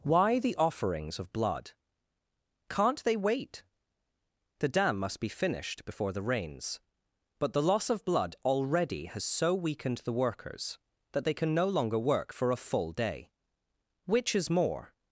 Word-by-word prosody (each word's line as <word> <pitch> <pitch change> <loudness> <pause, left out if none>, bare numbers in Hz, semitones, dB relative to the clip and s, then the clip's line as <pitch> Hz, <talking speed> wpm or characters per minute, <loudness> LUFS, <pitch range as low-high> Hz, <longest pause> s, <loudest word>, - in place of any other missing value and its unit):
"Why 185 - +5
the 255 -1 0
offerings 90 - 0
of 95 -1 -9
blood? 110 -1 -2 1.0
Can't 235 +9 +2
they 225 -1 +3
wait? 220 +6 -1 1.0
The - - +2
dam 195 - +3
must 95 -1 -2
be - - -2
finished - - -3
before 100 -2 -4
the 100 - -4
rains; 100 - -2 0.6
but 145 - 0
the 145 - +2
loss 200 +9 +4
of 220 -6 0
blood 180 - +1
already 135 +6 +1
has - - -3
so 170 +2 +3
weakened 150 -9 -2
the 120 - -4
workers 125 -1 -2 0.3
that 140 - -2
they 155 - +3
can 160 0 0
no 175 +3 +3
longer 115 - +1
work 140 +6 +1
for 125 -1 0
a 125 +1 -3
full 80 -9 -1
day." - - -4 0.7
"Which 235 +2 +2
is 180 -6 +2
more 170 0 0
150 Hz, 160 wpm, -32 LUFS, 115-190 Hz, 1.0 s, Why